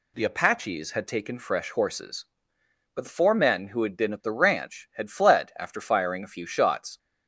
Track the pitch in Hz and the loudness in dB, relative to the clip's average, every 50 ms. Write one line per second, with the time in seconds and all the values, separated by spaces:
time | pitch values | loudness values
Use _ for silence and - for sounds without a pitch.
0 | _ _ _ 117 113 104 - - 165 190 233 - - 107 87 78 78 - - 117 | _ _ _ -2 -2 -2 0 2 2 2 2 0 -4 -6 -6 -6 -8 -4 -6 -6
1 | 101 - 127 110 104 - 120 120 - - 98 87 - - - 123 104 92 - - | -6 -2 -6 -6 -4 -6 -10 -10 -4 -2 -2 -2 -2 -2 0 0 0 0 -2 -8
2 | - - - - - _ _ _ _ _ _ _ _ _ _ _ _ _ _ - | -12 -10 -12 -14 -14 _ _ _ _ _ _ _ _ _ _ _ _ _ _ -10
3 | 127 - - - 170 202 220 220 156 127 104 90 98 101 110 120 110 104 92 - | -10 -8 0 2 4 4 4 4 4 4 4 2 -4 -6 -2 -2 -2 -2 0 0
4 | 113 101 107 101 _ 113 107 120 170 202 170 82 67 - - - - _ _ - | -2 -2 -2 -4 _ -6 0 2 2 2 2 0 -6 -10 -14 -20 -20 _ _ -8
5 | 107 101 - - 196 208 143 82 69 - _ - 90 - - 107 - - 113 98 | -8 -8 -2 4 6 8 8 6 4 -4 _ -12 -12 -10 -10 -14 -2 0 2 2
6 | 92 90 92 92 101 - - 90 85 - - - 123 90 69 - - - - _ | 2 0 -4 -4 -8 -10 -10 -12 -10 -6 0 2 2 2 2 0 -6 -14 -16 _
7 | _ _ _ _ _ | _ _ _ _ _